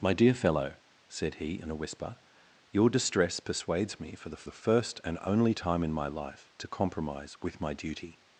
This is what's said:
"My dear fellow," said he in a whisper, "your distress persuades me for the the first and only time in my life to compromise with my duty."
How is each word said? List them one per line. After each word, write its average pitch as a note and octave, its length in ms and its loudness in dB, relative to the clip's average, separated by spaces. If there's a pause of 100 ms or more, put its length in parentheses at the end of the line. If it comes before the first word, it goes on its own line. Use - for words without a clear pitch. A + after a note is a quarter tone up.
"My F#2 120 4
dear A#2+ 180 8
fellow," D#2 440 2 (300)
said - 280 -4
he D#2 260 -6
in E2 80 -8
a D#2 60 -4
whisper, D#2 420 -8 (540)
"your G#2+ 180 6
distress G2 500 2
persuades - 600 -2
me D#2 160 -10
for - 140 -14
the E2 140 -12
the - 160 -14
first A2+ 460 2
and E2 160 -4
only A2+ 320 4
time F2 320 0
in D#2 80 0
my D2+ 160 -2
life C#2+ 480 -10
to - 100 -12
compromise D2 760 -4
with F2 180 -8
my D2+ 140 -4
duty." D#2+ 440 -10 (220)